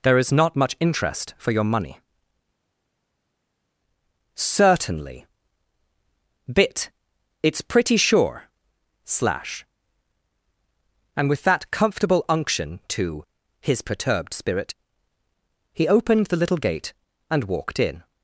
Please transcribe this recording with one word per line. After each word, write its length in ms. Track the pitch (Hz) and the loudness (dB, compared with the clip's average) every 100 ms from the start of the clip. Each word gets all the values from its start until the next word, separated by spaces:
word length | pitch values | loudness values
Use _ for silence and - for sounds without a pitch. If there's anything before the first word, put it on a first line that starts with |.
There 140 | 131 127 | 4 4
is 140 | 127 | 4
not 240 | 139 160 | 2 2
much 200 | 139 131 - | 0 -2 0
interest 560 | 170 156 78 - - _ | -2 0 -4 -6 -12 _
for 140 | - | -2
your 120 | 107 | 0
money, 360 | 107 113 73 - _ _ _ _ _ _ _ _ _ _ _ _ _ _ _ _ _ _ _ _ _ _ _ | 0 -2 -4 -14 _ _ _ _ _ _ _ _ _ _ _ _ _ _ _ _ _ _ _ _ _ _ _
certainly, 920 | - - - 196 180 - 80 69 64 _ _ _ _ _ _ _ _ _ _ _ _ - | -6 -2 4 4 4 0 -6 -8 -16 _ _ _ _ _ _ _ _ _ _ _ _ -2
bit 380 | 123 196 - - _ _ _ _ _ | 2 2 0 -8 _ _ _ _ _
it's 200 | 156 - | 0 0
pretty 340 | - 240 247 226 | 2 2 4 2
sure 540 | - 208 90 60 - _ _ _ _ _ - | 4 4 2 -4 -20 _ _ _ _ _ -6
slash 600 | - 113 69 - - - _ _ _ _ _ _ _ _ _ _ _ _ _ _ - | -2 -2 -4 -8 -14 -16 _ _ _ _ _ _ _ _ _ _ _ _ _ _ -4
And 140 | 143 | -2
with 140 | 143 | 0
that 260 | - 180 - | 0 0 -2
comfortable 560 | - 214 - 185 180 - | 0 0 0 0 0 2
unction 520 | 160 151 - 76 90 - | -2 -2 -6 -6 -10 -8
to" 360 | - 87 78 - _ _ _ | -4 -4 -4 -14 _ _ _
his 200 | - 123 | -2 -2
perturbed 540 | - 107 - 98 82 | -2 -4 -2 -2 -2
spirit, 400 | - - 92 - - _ _ _ _ _ _ _ _ _ | -4 -2 -4 -6 -14 _ _ _ _ _ _ _ _ _
he 140 | - 156 | -4 2
opened 400 | 214 - 220 202 | 2 4 2 2
the 100 | 175 | 0
little 220 | 170 175 | 0 0
gate 360 | 104 80 - _ _ _ _ | -2 -4 -10 _ _ _ _
and 140 | 151 | -2
walked 340 | 98 85 - - | -2 -4 -6 -2
in. 240 | 82 73 _ _ | -2 -4 _ _